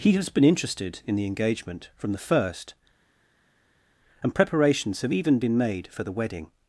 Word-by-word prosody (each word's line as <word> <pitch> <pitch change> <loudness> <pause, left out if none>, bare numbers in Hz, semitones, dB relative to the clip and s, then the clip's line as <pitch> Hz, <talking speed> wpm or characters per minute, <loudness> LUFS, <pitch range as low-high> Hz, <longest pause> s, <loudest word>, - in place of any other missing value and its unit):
He 215 - +6
has 190 -2 0
been - - +3
interested 120 - +2
in 105 - -1
the 100 -1 -2
engagement 100 -3 -4
from 105 - -5
the 100 - -4
first, - - -1 1.5
and - - -1
preparations 145 - +2
have 125 - -2
even 150 -9 +3
been 120 -1 +1
made 105 -7 -1
for - - -8
the 100 - -8
wedding. 95 -7 -6
115 Hz, 170 wpm, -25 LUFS, 100-145 Hz, 1.5 s, He